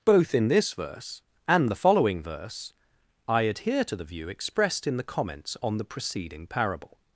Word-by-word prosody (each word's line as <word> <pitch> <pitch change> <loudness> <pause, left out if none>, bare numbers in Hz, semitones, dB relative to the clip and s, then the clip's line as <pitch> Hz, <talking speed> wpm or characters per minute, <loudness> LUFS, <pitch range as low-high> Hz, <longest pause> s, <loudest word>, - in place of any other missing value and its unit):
Both 190 -7 +6
in 110 - +4
this 210 - +4
verse, - - -9 0.3
and 160 -7 +5
the 100 - -1
following 105 - +4
verse, - - -10 0.5
I 115 0 +3
adhere 225 - 0
to 210 - -6
the 90 - -9
view 80 +1 -10
expressed 190 - 0
in 135 -4 0
the 125 - -3
comments 75 - -5
on 110 -3 -2
the 110 - -5
preceding 85 -6 -7
parable. - - -3
110 Hz, 175 wpm, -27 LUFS, -, 0.5 s, Both